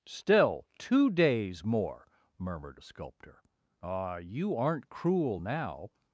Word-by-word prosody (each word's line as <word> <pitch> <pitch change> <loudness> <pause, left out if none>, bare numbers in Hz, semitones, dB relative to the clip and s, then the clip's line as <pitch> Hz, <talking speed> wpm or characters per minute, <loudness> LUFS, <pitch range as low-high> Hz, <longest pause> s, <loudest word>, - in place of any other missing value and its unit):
"Still - - +4
two 270 +2 +4
days 115 - +2
more!" 110 +1 -2 0.3
murmured 80 -7 -9
a - - -24
sculptor. - - -17 0.4
"Ah, 90 0 -5
you 125 - -5
aren't 150 -3 -2
cruel 170 - -1
now! 85 - -6
110 Hz, 115 wpm, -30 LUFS, -, 0.4 s, Still